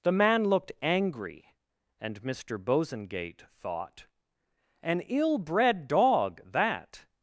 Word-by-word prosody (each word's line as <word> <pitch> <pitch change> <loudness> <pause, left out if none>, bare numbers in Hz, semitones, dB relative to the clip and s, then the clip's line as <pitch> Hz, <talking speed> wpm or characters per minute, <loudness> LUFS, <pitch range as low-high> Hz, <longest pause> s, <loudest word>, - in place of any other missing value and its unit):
The 175 - +3
man 210 +3 +5
looked 190 -2 +1
angry, 180 +4 -1 0.5
and 110 -1 -9
Mister 130 -3 -6
Bosengate 105 - -3
thought: - - -9 0.7
'An 170 +1 -1
ill 300 - +1
bred 190 - +2
dog, 140 - +3
that!' - - -1
170 Hz, 110 wpm, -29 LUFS, -, 0.7 s, man